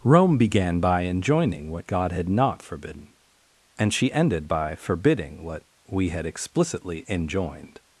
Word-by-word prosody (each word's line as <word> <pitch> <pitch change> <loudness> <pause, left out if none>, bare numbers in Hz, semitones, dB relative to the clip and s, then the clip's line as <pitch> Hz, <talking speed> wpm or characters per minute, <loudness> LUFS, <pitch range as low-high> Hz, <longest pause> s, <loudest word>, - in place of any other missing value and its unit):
Rome 165 +3 +7
began 100 -7 +3
by 90 0 +2
enjoining 90 - 0
what 85 +1 -9
God 90 -2 -1
had 90 -1 -4
not 95 +3 +1
forbidden, - - -14 0.7
and 105 -1 +1
she 130 +1 +2
ended 150 - +1
by 80 -1 -2
forbidding - - -1
what - - -10 0.2
We 95 -2 -1
had 80 -1 -6
explicitly 90 - -3
enjoined. 85 -3 -5
90 Hz, 145 wpm, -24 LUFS, 85-115 Hz, 0.7 s, Rome